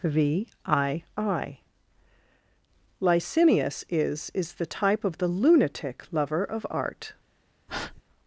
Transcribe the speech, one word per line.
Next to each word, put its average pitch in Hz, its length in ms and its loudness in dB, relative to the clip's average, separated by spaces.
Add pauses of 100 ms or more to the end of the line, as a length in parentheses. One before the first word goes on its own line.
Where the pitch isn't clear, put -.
V 156 440 0 (180)
I 143 380 0 (120)
I). 185 440 -4 (1400)
Licinius 175 880 2
is 151 460 -2
is 175 200 -4
the 175 120 -6
type 202 380 0
of 180 160 -4
the 180 80 0
lunatic 185 840 2
lover 156 320 -2
of 220 280 -6
art. - 420 -6 (1120)